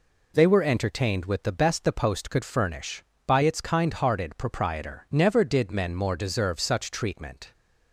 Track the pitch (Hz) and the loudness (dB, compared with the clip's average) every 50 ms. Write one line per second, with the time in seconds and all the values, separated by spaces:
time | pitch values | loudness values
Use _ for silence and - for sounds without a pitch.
0 | _ _ _ _ _ _ _ 147 160 185 202 202 156 147 123 107 - 107 - - | _ _ _ _ _ _ _ 6 6 8 6 4 4 4 2 2 0 -2 -2 0
1 | 135 113 98 92 85 95 101 - - 110 95 - 151 165 160 - - 165 - - | 0 0 0 -2 -2 -2 -4 -2 -2 -4 0 2 2 2 2 0 -2 -2 0 2
2 | - 110 98 - - - - 139 - - - 131 104 87 78 71 - - - - | 0 0 0 -2 -6 -4 -4 -4 -4 -2 -2 0 0 0 -2 -8 -12 -12 -14 -14
3 | _ _ _ _ _ - 131 135 147 156 156 - - - 165 165 170 160 - - | _ _ _ _ _ 0 2 4 4 2 0 -2 -6 -2 0 0 0 0 0 0
4 | 147 127 113 90 90 76 - - - 120 - - 104 87 80 78 76 76 - - | 0 0 0 0 -4 -8 -6 -8 -8 -8 -4 -2 -2 -2 -2 -4 -6 -8 -12 -14
5 | - _ - 147 170 208 202 240 196 120 143 135 120 92 98 101 92 85 87 90 | -10 _ 2 4 4 4 4 2 2 2 2 0 0 0 -2 -2 -2 -2 -2 -2
6 | 98 95 92 82 104 95 85 - 107 92 82 - - - 127 113 - - - - | 0 -2 0 -2 -4 -4 -2 -2 0 -2 -2 -4 -2 -2 -2 -2 -2 -8 -6 -4
7 | - 101 - - 76 67 65 _ - - _ _ _ _ _ _ _ _ | -4 -4 -4 -6 -12 -14 -14 _ -20 -20 _ _ _ _ _ _ _ _